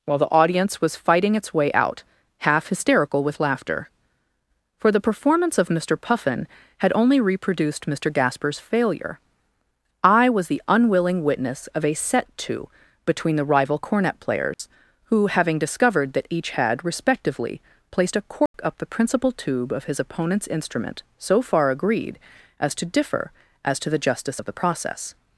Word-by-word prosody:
while 145 -1 +1
the 150 - +1
audience 180 +5 +4
was 165 -1 +1
fighting 180 +5 +3
its 215 - -4
way 150 -3 +2
out, 65 +1 +1 0.4
half 150 +1 +3
hysterical 180 - +2
with 150 0 -3
laughter - - -2 0.9
(for 220 - +5
the 215 +1 0
performance 305 - +2
of 185 - +2
Mister 165 -1 0
Puffin 235 +9 -2 0.3
had 190 -1 +3
only 250 +6 +5
reproduced 190 - -1
Mister 150 0 -2
Gasper's 140 0 -1
failure), 225 -7 -2 0.8
I 235 +3 +8
was 200 -9 +1
the - - -3
unwilling 185 -4 +3
witness 130 -2 -2
of 155 0 -1
a 150 - +2
"set 250 - -1
to" - - -6 0.4
between 165 -1 0
the 145 -1 0
rival 145 0 +3
cornet 205 +6 -1
players, - - -3 0.4
who, 215 -3 +3
having 175 -6 +2
discovered 155 - +2
that - - -2
each 170 0 -3
had, - - 0
respectively, 205 +9 -2 0.3
placed 180 0 0
a 210 - 0
cork 295 +8 -2
up 160 -1 -4
the 165 - -9
principal 255 +3 +1
tube 130 - -4
of 135 - -4
his 145 -2 -5
opponent's 185 +5 -2
instrument, 155 -2 -6 0.2
so 205 +7 +2
far 160 - +2
agreed, 180 +12 -1 0.4
as - - -1
to 185 - -5
differ 290 +12 -2 0.3
as 140 -1 0
to 155 - -5
the 155 - +1
justice 140 0 -2
of - - -9
the - - -9
process. 175 -3 -4
170 Hz, 165 wpm, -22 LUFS, 150-215 Hz, 0.9 s, I